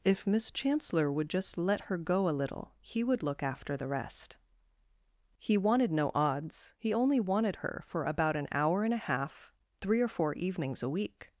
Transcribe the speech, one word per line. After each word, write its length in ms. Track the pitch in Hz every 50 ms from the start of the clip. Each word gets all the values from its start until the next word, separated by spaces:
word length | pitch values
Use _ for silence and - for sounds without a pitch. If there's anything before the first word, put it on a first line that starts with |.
| _
If 220 | 190 196 - -
Miss 240 | 196 202 226 - -
Chancellor 640 | - - - 269 285 302 - - - 165 151 143
would 180 | 143 151 151 156
just 300 | - 185 190 - - -
let 220 | 170 190 202 -
her 160 | - - 196
go 300 | 170 160 - 180 190 196
a 40 | 175
little, 420 | 151 139 139 - - - - - _ _
he 220 | _ - - 226 240
would 180 | 247 262 254
look 220 | - 143 143 - 143
after 340 | 135 131 - - - 143
the 100 | 139 135
rest. 500 | 135 139 135 - - - - - - - _ _ _ _ _ _ _ _ _ _ _ _ _ _ _ _ _ _ _ _
He 200 | _ - - 214
wanted 340 | 202 185 214 233 254 262 190
no 180 | 160 156 147 - -
odds; 580 | - 151 147 135 143 156 151 - - - - _ _
he 120 | - 214
only 280 | 202 226 247 269 285 254
wanted 380 | 202 185 190 208 226 208 -
her 260 | - - - - - -
for 200 | - - 170 139
about 300 | 139 151 - 160 156 156
an 120 | 151 143 -
hour 320 | - 139 151 156 175 196 214
and 120 | 226 233
a 20 |
half 560 | 226 - - 139 127 139 151 - - - - _ _ _ _ _ _
three 220 | - 190 220 233
or 60 | 247
four 260 | 226 - - 160 151 147
evenings 480 | - - 185 185 175 147 131 131 -
a 80 | - 131
week. 400 | 151 190 214 208 _ _ - - _ _